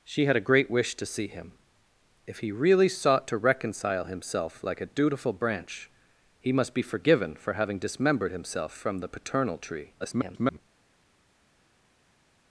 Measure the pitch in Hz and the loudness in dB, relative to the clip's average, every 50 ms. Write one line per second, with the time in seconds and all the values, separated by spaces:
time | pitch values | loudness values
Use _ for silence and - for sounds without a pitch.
0 | _ - - - 147 139 131 117 95 127 135 135 143 - 117 123 117 - - - | _ -4 0 2 4 4 4 2 4 6 4 4 4 4 2 0 0 0 -4 -8
1 | 101 - - - 107 92 - 87 85 - - _ _ _ _ _ _ _ _ _ | -8 -8 -6 -6 -6 -6 -8 -12 -14 -14 -18 _ _ _ _ _ _ _ _ _
2 | _ _ _ _ _ - - - - 107 101 113 139 180 190 185 190 180 185 - | _ _ _ _ _ -16 -12 -8 -6 -6 -2 2 4 6 6 6 6 4 2 2
3 | - 147 135 131 - - 120 104 104 127 131 - - 113 98 - - 101 95 92 | 4 4 4 4 2 -2 -4 2 4 2 2 2 -2 -6 -6 -4 -2 -2 -2 -2
4 | 82 85 95 90 - - - 98 82 80 - - - 95 87 - 95 90 _ 143 | -4 -6 -8 -10 -8 -4 -4 -2 -4 -4 -8 -8 -6 -6 -6 -6 -8 -6 _ 2
5 | 143 151 143 131 - 127 101 92 120 117 107 90 82 - - - - - _ _ | 2 2 0 0 -2 -2 -2 0 -2 -2 -2 -4 -6 -12 -14 -14 -16 -20 _ _
6 | _ _ _ _ _ _ _ _ - 127 127 135 120 - _ 127 117 - - 101 | _ _ _ _ _ _ _ _ -2 2 2 2 2 2 _ -4 -4 -2 -6 0
7 | - 147 165 123 95 78 76 - - - 98 101 107 101 104 92 107 104 - - | 4 6 6 6 4 -4 -6 -8 -6 -6 -2 -2 -2 -2 -2 -4 -4 -6 -4 0
8 | 127 147 147 113 98 87 87 90 82 - - 92 78 - - - - 113 98 92 | 2 2 2 2 0 -2 -4 -6 -8 -6 -6 -6 -6 -6 -10 -6 -6 -4 -4 -4
9 | 90 87 - 104 _ - - 135 131 110 82 73 - - 82 76 71 - _ _ | -8 -8 -12 -12 _ -2 -2 0 0 -2 -4 -8 -10 -10 -10 -10 -10 -14 _ _
10 | - - - 120 113 90 95 - 113 131 - - _ _ _ _ _ _ _ _ | -12 -6 -4 -4 -4 -4 -4 -2 -2 -2 -2 -4 _ _ _ _ _ _ _ _
11 | _ _ _ _ _ _ _ _ _ _ _ _ _ _ _ _ _ _ _ _ | _ _ _ _ _ _ _ _ _ _ _ _ _ _ _ _ _ _ _ _
12 | _ _ _ _ _ _ _ _ _ _ | _ _ _ _ _ _ _ _ _ _